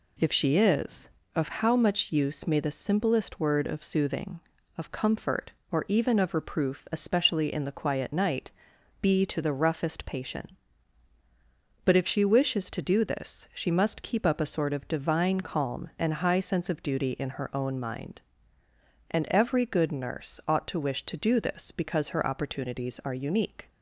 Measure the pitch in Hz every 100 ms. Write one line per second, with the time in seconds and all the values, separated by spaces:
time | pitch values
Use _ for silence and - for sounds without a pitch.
0 | _ - 156 - 139 156 220 143 - -
1 | - _ _ - 156 - 220 247 226 202
2 | - 151 139 - - 151 170 - - 208
3 | 220 226 - - 151 147 147 156 - 156
4 | 143 139 - 165 _ _ _ - - -
5 | 214 220 - 127 - _ _ 165 - 208
6 | 233 220 185 160 - - 135 139 - -
7 | - 175 - 160 151 151 139 - 151 135
8 | 131 160 190 131 - _ - _ _ _
9 | 190 190 190 - 151 135 160 160 160 -
10 | - 131 127 - - - _ _ _ _
11 | _ _ _ _ _ _ _ _ - 180
12 | 180 208 202 226 - 202 - - 156 202
13 | 220 - - - - - - 170 202 -
14 | - 226 170 151 151 - 147 143 - 151
15 | 147 160 180 190 - 156 127 123 - -
16 | 160 151 175 185 - 185 - 160 143 135
17 | 135 - 135 - 135 139 135 131 120 110
18 | - - _ _ _ _ _ _ _ _
19 | _ 165 151 190 240 254 240 180 160 143
20 | 127 - - - - 156 - 170 139 131
21 | - 151 214 247 - - - - 165 160
22 | 147 165 - 135 147 - 127 123 123 -
23 | 139 127 139 202 196 - - _